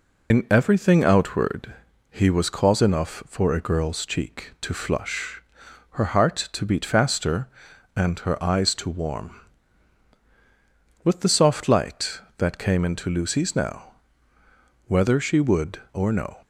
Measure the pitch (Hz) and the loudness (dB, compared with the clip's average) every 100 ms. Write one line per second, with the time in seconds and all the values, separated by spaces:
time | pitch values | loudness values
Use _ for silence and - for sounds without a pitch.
0 | _ _ _ 120 - 107 - 202 - 175 | _ _ _ 0 4 2 4 2 4 4
1 | 80 98 90 - 58 - - - _ _ | 6 4 2 -2 -4 -4 -14 -20 _ _
2 | _ - 95 87 87 - 98 104 113 82 | _ 2 2 2 -2 2 2 4 2 2
3 | 78 - - - 90 80 - 82 80 - | -4 -10 -16 -2 0 0 0 -2 0 -6
4 | - - - - - _ - - - 78 | -6 -6 -6 -10 -20 _ -8 -8 -4 -4
5 | - - - - _ _ - - _ - | -4 -8 -10 -14 _ _ -20 -20 _ -6
6 | 101 101 135 - - - 104 90 - 110 | 0 2 2 0 -10 -8 -2 -2 2 0
7 | 131 - - 85 131 - - - _ - | 0 -2 -2 -2 -6 -16 -20 -20 _ -2
8 | 90 85 92 82 87 92 95 - 92 87 | -2 -2 -4 -2 0 0 0 -4 -8 -6
9 | 80 60 - - _ _ _ _ _ _ | -6 -6 -12 -18 _ _ _ _ _ _
10 | _ _ _ _ _ _ _ _ _ _ | _ _ _ _ _ _ _ _ _ _
11 | 165 - 190 - 156 - - 110 52 - | -2 0 0 4 4 2 2 2 0 -8
12 | - - _ - 87 - - 90 87 87 | -10 -12 _ -4 -4 -2 0 0 0 -4
13 | 92 87 85 139 180 131 67 - - _ | -4 -4 -2 -2 -2 -2 -4 -8 -20 _
14 | _ _ _ _ _ _ _ _ _ 92 | _ _ _ _ _ _ _ _ _ 0
15 | 98 135 - 156 143 87 80 - - 95 | 2 0 2 2 4 2 0 -10 -12 -4
16 | 101 107 - - | -2 -2 -4 -12